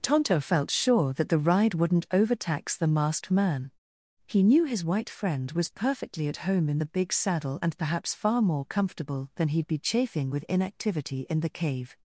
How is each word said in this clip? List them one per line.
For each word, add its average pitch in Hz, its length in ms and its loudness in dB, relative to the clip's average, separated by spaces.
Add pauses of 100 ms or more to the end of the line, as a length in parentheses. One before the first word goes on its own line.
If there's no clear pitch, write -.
Tonto 285 380 2
felt 147 320 0
sure 175 420 2
that - 160 -2
the 165 80 4
ride 180 380 2
wouldn't 170 360 2
overtax 202 640 0
the 170 120 0
masked 156 420 0
man. 175 400 0 (560)
He 202 160 2
knew 254 240 6
his 240 180 -2
white 180 280 -2
friend 139 400 -4
was 170 180 -2
perfectly 208 580 -4
at 147 100 -4
home 175 320 0
in 147 100 0
the 151 80 -2
big 185 260 -2
saddle 151 480 -2
and 170 160 -2
perhaps - 380 -4
far 233 260 0
more 156 240 0
comfortable 143 720 -4
than 156 140 0
he'd 156 180 0
be 151 120 -2
chafing 190 520 -2
with 139 140 -4
inactivity 180 840 -4
in 156 120 2
the 156 80 -2
cave. 131 480 -4 (200)